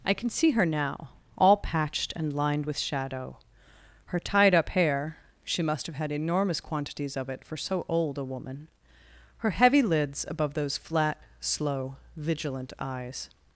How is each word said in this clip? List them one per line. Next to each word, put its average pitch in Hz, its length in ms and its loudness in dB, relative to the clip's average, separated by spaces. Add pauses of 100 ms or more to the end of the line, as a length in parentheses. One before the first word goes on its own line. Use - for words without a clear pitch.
I 196 100 0
can 233 160 -2
see 320 220 2
her 220 140 4
now, 147 440 -2 (280)
all 196 200 8
patched - 580 -2
and 151 200 -2
lined 147 300 0
with 147 160 -4
shadow, 131 580 -6 (680)
her 175 160 -2
tied 202 340 6
up 165 160 4
hair 156 460 0 (260)
(she - 180 -4
must 156 260 -2
have 151 100 -8
had 147 160 -2
enormous 170 480 0
quantities 143 560 -4
of 135 120 -4
it 131 140 -8
for - 140 -10
so - 320 -4
old 160 300 0
a 135 60 -4
woman), 131 420 -8 (720)
her 220 120 0
heavy 247 300 6
lids 151 480 0
above 151 240 -2
those 147 240 -4
flat, 156 420 0 (220)
slow, 135 560 -4 (180)
vigilant 147 640 -4
eyes. 127 520 -8 (240)